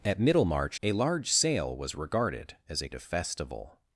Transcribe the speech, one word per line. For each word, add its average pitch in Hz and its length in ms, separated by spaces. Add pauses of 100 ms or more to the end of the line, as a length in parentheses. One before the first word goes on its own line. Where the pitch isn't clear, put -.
At 95 160
Middlemarch 95 680
a 104 80
large 131 400
sale 87 420
was 67 200
regarded 80 640 (120)
as 76 140
a 69 120
of 62 100
festival. 65 800 (140)